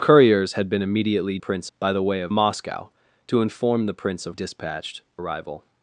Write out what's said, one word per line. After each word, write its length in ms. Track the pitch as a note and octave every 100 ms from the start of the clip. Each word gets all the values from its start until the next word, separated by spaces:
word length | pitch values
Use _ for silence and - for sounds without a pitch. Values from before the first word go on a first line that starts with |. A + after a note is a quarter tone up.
Couriers 520 | - D3+ A#2+ G2+ F#2+
had 140 | - G2
been 140 | G2+
immediately 560 | G2 G#2 G#2+ G#2 F#2+ F#2+
prince, 320 | - F#2 - _
by 140 | G2
the 100 | G2
way 200 | F#2+ F#2+
of 120 | F2
Moscow, 600 | G#2+ G#2+ G2 - E2+ E2+ _ _ _ -
to 160 | B2
inform 460 | A2 - A#2+ A#2 G#2+
the 40 |
prince 320 | F#2+ G2+ F2+
of 120 | -
dispatched 720 | E2+ F#2 - E2 D#2 - - _ -
arrival. 480 | F2 D#2+ D#2 D2 _ _